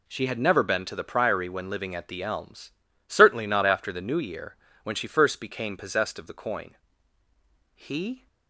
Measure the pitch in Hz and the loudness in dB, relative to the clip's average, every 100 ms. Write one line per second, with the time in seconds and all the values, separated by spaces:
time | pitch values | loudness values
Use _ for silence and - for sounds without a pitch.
0 | _ - 131 120 147 156 101 92 92 95 | _ -4 -2 2 4 4 4 0 -2 -8
1 | 87 120 120 98 90 92 92 101 95 87 | -2 2 2 2 -2 -6 -6 -6 -6 -8
2 | - 87 98 90 - - - _ _ _ | -8 -8 -4 -6 -8 -20 -20 _ _ _
3 | _ - 208 120 104 104 98 92 - 90 | _ 8 8 8 0 2 4 2 0 -8
4 | 95 160 113 80 - - _ _ - 107 | -4 -4 -4 -8 -12 -16 _ _ -8 -8
5 | 110 - 143 - - - 110 95 95 110 | -2 2 2 2 -12 -8 -8 -8 -4 -2
6 | 107 - 85 - 117 92 82 _ _ _ | -2 -4 -14 -12 -8 -8 -10 _ _ _
7 | _ _ _ _ _ _ _ _ - 143 | _ _ _ _ _ _ _ _ -8 -6
8 | 202 254 _ _ | -6 -10 _ _